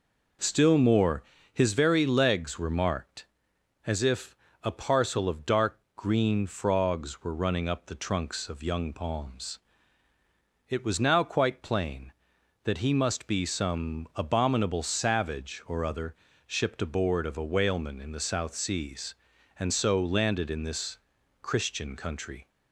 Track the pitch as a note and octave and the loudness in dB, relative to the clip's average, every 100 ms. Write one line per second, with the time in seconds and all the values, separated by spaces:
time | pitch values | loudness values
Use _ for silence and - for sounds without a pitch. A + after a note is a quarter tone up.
0 | _ _ _ _ - - D#3 D#3 B2 A2 | _ _ _ _ -2 4 6 8 8 6
1 | F2+ D2 _ _ _ - B2 G#2 D#3 E3 | 6 0 _ _ _ 2 2 4 4 4
2 | C#3+ B2+ C3 G2 D#2+ - E2 E2 F2+ C#2 | 4 4 4 2 -2 -6 -2 2 2 0
3 | - - - _ _ _ _ _ - G2+ | -8 -20 -20 _ _ _ _ _ -4 0
4 | C3 B2+ - _ _ _ A2+ - - C3+ | 0 0 -6 _ _ _ -8 -6 2 2
5 | A#2+ A2 F#2 D#2 D2+ A2 A2 _ _ - | 2 0 -2 -2 0 2 2 _ _ -8
6 | G2+ A2 A2 G#2 G2 - G#2 F#2+ F#2 E2+ | 0 2 2 0 -2 -2 0 2 2 0
7 | D2+ - E2+ D#2+ F#2 F2+ E2+ F2 - E2+ | -6 -8 -8 -2 0 0 -2 -4 -8 -12
8 | - F#2 D#2 - - D2 D#2+ F2 E2 D2+ | -2 -2 -2 -8 -10 -6 -4 -2 -4 -6
9 | E2+ D#2 C#2+ B1+ - - _ _ _ _ | -6 -6 -8 -12 -14 -14 _ _ _ _
10 | _ _ _ _ _ _ _ B2+ A#2 F#2+ | _ _ _ _ _ _ _ -4 -2 0
11 | C3 E3 E3 - C3 B2+ - A2 D#2+ C2+ | 4 4 2 2 2 0 -2 -2 -2 -8
12 | C2 _ _ _ _ _ - F#2 B2 C#3 | -16 _ _ _ _ _ 0 2 2 2
13 | B2+ - - G2+ F2 - F#2+ E2+ E2 D#2 | 2 -2 -2 0 0 0 0 0 -2 -6
14 | E2 - D#2+ A#2 B2+ B2+ G2+ E2+ D#2+ - | -6 -6 0 2 4 2 0 -2 -2 -2
15 | A#2 A2+ F2 C#2+ C#2 - - E2 E2 D#2+ | 0 0 -2 -6 -10 -16 -6 -4 -2 -4
16 | E2 - _ _ _ - A2+ - F2+ F#2+ | -8 -10 _ _ _ -2 -2 -2 -2 0
17 | F#2 F2+ D2+ C#2+ D#2 F#2 G2 F#2 D2+ C2+ | 2 0 -2 -6 -2 2 2 0 -4 -8
18 | D2 D#2 - F2 D#2+ - - F#2 C#2+ C2+ | -10 -8 -4 -4 -4 -6 -4 -4 -4 -10
19 | - - _ _ _ - F2+ - A2 G2 | -12 -14 _ _ _ -6 -2 0 2 2
20 | F2+ G2 A2 F#2 D#2 D#2 D#2 D2+ - - | 2 0 0 0 -2 -4 -4 -6 -8 -12
21 | _ _ _ _ - A#2 - - D2 C2+ | _ _ _ _ -4 -2 -2 -6 -10 -8
22 | D#2+ D2+ - B1+ _ _ _ | -8 -8 -10 -14 _ _ _